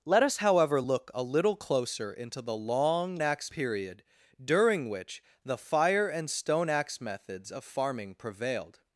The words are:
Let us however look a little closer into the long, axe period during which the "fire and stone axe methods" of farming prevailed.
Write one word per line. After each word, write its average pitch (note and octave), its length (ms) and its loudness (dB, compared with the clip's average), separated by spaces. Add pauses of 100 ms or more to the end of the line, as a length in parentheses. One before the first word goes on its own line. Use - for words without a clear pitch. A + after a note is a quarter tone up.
Let G3+ 200 6
us C#4 140 2
however D#3+ 440 6
look B2+ 340 0
a B2+ 100 -4
little E3 340 2
closer A#2+ 560 -2
into A#2+ 280 -10
the A#2 140 -4
long, D3+ 680 0
axe D3 320 -2
period G#2 560 -4 (400)
during E3+ 460 2
which F#2+ 340 -8 (200)
the B2+ 140 -4
"fire F#3 500 2
and D#3 220 -6
stone D#3+ 400 0
axe D3 320 -2
methods" G2 480 -10
of C3 140 -10
farming A#2+ 500 -4
prevailed. G#2 680 -6 (140)